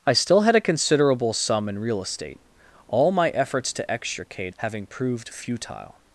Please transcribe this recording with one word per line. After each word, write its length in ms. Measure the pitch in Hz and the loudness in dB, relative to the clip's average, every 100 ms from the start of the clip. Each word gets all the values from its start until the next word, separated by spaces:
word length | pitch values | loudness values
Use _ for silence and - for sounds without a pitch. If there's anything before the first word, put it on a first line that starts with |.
| - | 2
I 60 | |
still 280 | 123 - 202 | 0 6 6
had 140 | 214 | 6
a 60 | 226 | 4
considerable 680 | 202 160 - 147 143 127 117 | 2 0 2 4 4 4 0
sum 380 | 107 - 107 104 | -2 0 0 0
in 80 | 101 | -4
real 240 | 113 104 | -2 -2
estate, 380 | 92 - 73 69 _ _ _ _ - | -4 -8 -10 -14 _ _ _ _ -2
all 240 | 113 160 | 2 4
my 180 | 190 165 | 4 0
efforts 420 | - 135 131 - | 0 -2 -2 -4
to 180 | - - | -6 -6
extricate 640 | 117 - - 90 - 92 - | -6 -6 -10 -10 -10 -10 -6
having 300 | 113 107 98 | -8 -6 -12
proved 420 | - 131 120 - | -6 -4 -4 -8
futile. 640 | - - 120 - 104 95 - _ | -12 -8 -8 -8 -14 -16 -20 _